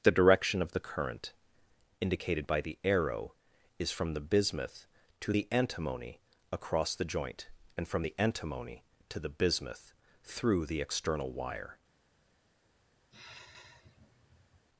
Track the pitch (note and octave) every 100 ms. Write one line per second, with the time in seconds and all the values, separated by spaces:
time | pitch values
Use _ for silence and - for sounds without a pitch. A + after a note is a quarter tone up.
0 | G#2+ F#2 F#2 F#2+ - F#2+ E2+ F#2 - -
1 | C2+ A1 - - _ _ _ _ _ _
2 | F#2+ F2+ - D#2 C#2+ D2+ D2 - F#2+ F#2+
3 | D2 A1 A1+ - _ _ _ _ E2+ -
4 | E2+ D2+ D2+ G2+ G2+ D2+ B1 - - _
5 | _ _ - G#2 - B2 B2+ - D2+ B1
6 | A#1+ - _ _ _ F2+ - E2 D#2 -
7 | E2 F2 C2+ - - - - - E2+ F2+
8 | E2 - A2 - D#2+ C2 A#1+ A#1 _ _
9 | _ F#2+ D2 C#2+ F2+ - B1+ - - _
10 | _ _ - - A#2+ F#2 D2+ D#2+ C#2+ -
11 | - D#2 C2+ B1+ B1+ A1 - - _ _
12 | _ _ _ _ _ _ _ _ _ _
13 | _ - - - - - - - - _
14 | - _ _ - _ _ _